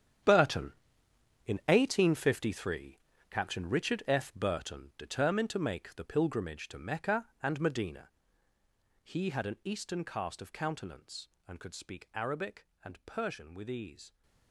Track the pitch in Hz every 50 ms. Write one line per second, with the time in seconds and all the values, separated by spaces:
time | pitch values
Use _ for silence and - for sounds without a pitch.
0 | _ _ _ _ _ - 202 185 151 - - - 71 - - _ _ _ _ _
1 | _ _ _ _ _ _ _ _ _ - 101 - _ - 170 233 269 262 - -
2 | 190 170 156 - - 143 123 - - 113 92 - - 95 82 69 69 69 - _
3 | _ _ _ _ _ _ - 107 95 - - 95 90 85 123 147 - - 240 220
4 | - - 139 135 - - _ 95 104 98 87 76 - - - 69 67 69 _ -
5 | 73 - - - 139 160 190 208 226 220 - 233 160 120 92 82 - - - -
6 | - - - 151 165 156 - 120 92 80 78 73 - - - 69 73 101 143 160
7 | - - 208 233 233 _ _ _ - 139 156 135 165 160 135 123 104 85 71 65
8 | - _ _ _ _ _ _ _ _ _ _ _ _ _ _ _ _ _ _ _
9 | _ - - 165 190 185 131 131 107 104 113 _ _ 190 214 202 - - - 175
10 | 165 - - 110 95 85 - - 98 - - - 160 156 160 - - 90 73 65
11 | - - - - - _ _ _ _ - 90 85 - 90 - - - - 98 85
12 | - _ - 110 113 127 147 151 185 208 - - _ _ _ _ - 98 90 -
13 | _ - - 226 233 202 - - 76 78 87 95 104 117 127 120 110 82 71 -
14 | - - _ _ _ _ _ _ _ _